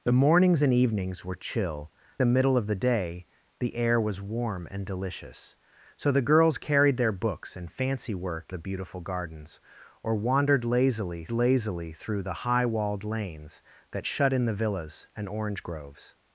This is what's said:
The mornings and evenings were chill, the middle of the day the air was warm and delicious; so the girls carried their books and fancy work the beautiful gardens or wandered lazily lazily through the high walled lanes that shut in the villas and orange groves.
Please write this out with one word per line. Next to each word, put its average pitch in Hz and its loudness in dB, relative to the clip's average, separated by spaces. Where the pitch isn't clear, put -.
The 123 2
mornings 156 6
and 135 4
evenings 107 2
were 92 -4
chill, 78 -4
the 120 4
middle 131 4
of 107 0
the 107 2
day 92 0
the 123 -2
air 120 2
was 104 -2
warm 101 -4
and 98 -4
delicious; 92 -6
so 143 0
the 131 2
girls 156 4
carried 143 2
their 120 2
books 98 -4
and 87 -8
fancy 131 -4
work 87 -4
the 92 -6
beautiful 92 -6
gardens 85 -8
or 113 0
wandered 131 2
lazily 110 0
lazily 110 0
through 101 -4
the 90 -6
high 123 2
walled 104 -2
lanes 90 -6
that 92 -6
shut 135 2
in 127 2
the 113 2
villas 98 -2
and 104 -6
orange 104 -4
groves. 73 -10